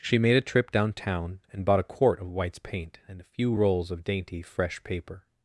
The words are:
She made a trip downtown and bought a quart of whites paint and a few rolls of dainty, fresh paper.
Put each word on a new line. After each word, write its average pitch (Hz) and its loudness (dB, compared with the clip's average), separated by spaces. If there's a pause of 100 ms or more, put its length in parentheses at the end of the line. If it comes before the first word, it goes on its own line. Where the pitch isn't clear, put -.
She - 2
made 117 4
a 135 4
trip - 0
downtown 95 -2 (120)
and 98 -8
bought 98 4
a 92 0
quart - 2
of 90 -10
whites 90 -6
paint 82 -10
and 95 -16
a 85 -20
few 120 -2
rolls 95 2
of 85 -8
dainty, 92 -4
fresh - -4
paper. 90 -10 (180)